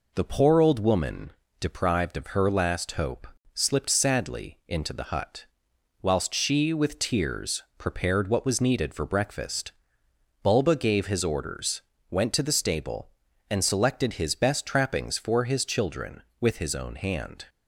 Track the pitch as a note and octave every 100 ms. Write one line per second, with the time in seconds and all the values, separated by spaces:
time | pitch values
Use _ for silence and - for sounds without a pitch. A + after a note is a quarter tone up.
0 | _ - - - C#3+ D#3+ D#3+ B2+ G#2+ G#2
1 | C#2 - - - _ _ E2+ - F2+ F2
2 | F2 D2+ - G2+ G2 G2 F2 F2 - -
3 | D2 B1 - - _ - - C#3 - -
4 | C#3 B2+ - A#2+ G2 - - E2 - B2+
5 | - D2 - - - _ _ _ _ _
6 | F#2+ F#2 - - - C#3+ D3+ D#3+ D3 -
7 | - A2+ D2 A1 G#1 - - _ - -
8 | F2+ F#2+ F#2+ A#2 C3+ A#2+ B2+ B2 D2 -
9 | - G2 G2+ - - - - _ _ _
10 | _ _ _ _ G2 A2+ C#3+ D3 A2+ G#2
11 | F#2 G2 E2+ C#2+ E2 - - - _ _
12 | _ F2+ A2+ - C#3+ - G#2+ D#2+ B1+ A1
13 | - _ _ _ _ G2 - G2 B2 -
14 | B2 - D#2 - B2 C#3+ - C#3 C3+ E2
15 | A#2 - - A#2+ B2 C3 - - F#2+ C2+
16 | G#1+ - _ _ A#2 - D#2 C#2 B1+ -
17 | F#2+ E2 G1+ - - _